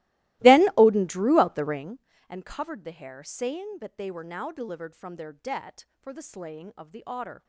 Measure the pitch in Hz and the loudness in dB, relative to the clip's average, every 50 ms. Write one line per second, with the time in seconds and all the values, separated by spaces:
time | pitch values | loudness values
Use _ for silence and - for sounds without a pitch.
0 | _ _ _ _ _ _ _ _ - 240 262 294 370 - - - 220 220 202 214 | _ _ _ _ _ _ _ _ 10 10 10 10 8 4 6 8 8 8 8 4
1 | 190 160 - 180 196 247 311 330 180 170 _ 160 147 147 151 139 139 170 233 - | -2 -2 -4 -2 0 4 4 4 4 2 _ -6 -4 -4 -6 -8 -8 -14 -16 -18
2 | _ _ _ _ _ _ 175 185 180 - - - 302 330 311 214 151 160 170 160 | _ _ _ _ _ _ -16 -16 -14 -14 -12 -12 -10 -10 -10 -14 -14 -18 -18 -16
3 | 151 131 131 135 - - - - 247 247 294 349 392 427 415 330 220 196 _ - | -18 -18 -18 -18 -18 -18 -12 -8 -8 -8 -8 -8 -12 -14 -14 -14 -16 -16 _ -12
4 | 202 190 180 170 160 170 170 180 226 311 330 302 247 214 175 160 165 165 160 _ | -12 -10 -10 -12 -14 -12 -12 -10 -10 -12 -10 -12 -12 -12 -10 -12 -12 -16 _ _
5 | - 180 175 160 160 156 151 147 _ 269 262 185 - - _ - - _ _ _ | -16 -16 -14 -14 -14 -16 -16 _ _ -10 -10 -10 -12 -16 _ -20 -20 _ _ _
6 | _ 262 269 311 302 - - 196 175 160 156 156 165 208 - - 160 156 165 240 | _ -16 -16 -16 -18 -18 -16 -16 -14 -14 -14 -16 -18 -20 -20 -20 -20 _ -20 -20
7 | - - 247 247 233 185 135 - _ | -16 -14 -12 -12 -12 -14 -16 -18 _